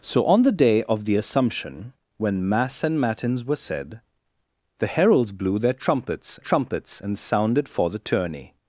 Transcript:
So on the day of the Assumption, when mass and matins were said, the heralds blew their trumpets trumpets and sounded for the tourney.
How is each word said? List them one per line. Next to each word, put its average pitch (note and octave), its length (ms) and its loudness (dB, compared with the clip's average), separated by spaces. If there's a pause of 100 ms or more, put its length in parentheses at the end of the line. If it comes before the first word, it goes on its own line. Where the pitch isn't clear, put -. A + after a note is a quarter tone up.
So - 240 2
on G#3 160 6
the C4 100 4
day A#2 320 4
of G#2+ 220 -2
the G#2 100 2
Assumption, G#2+ 760 -2 (240)
when G2 300 -2
mass A#2 360 0
and D#3+ 160 -2
matins A#2+ 460 -2
were C#3 100 -2
said, D2 460 -8 (800)
the A2 80 0
heralds D#3 440 2
blew G2 280 -2
their A#2+ 140 0
trumpets - 640 -4
trumpets - 640 -2
and G2+ 180 -4
sounded A#2 480 0
for - 220 0
the F#2+ 100 -4
tourney. E2+ 560 -4 (160)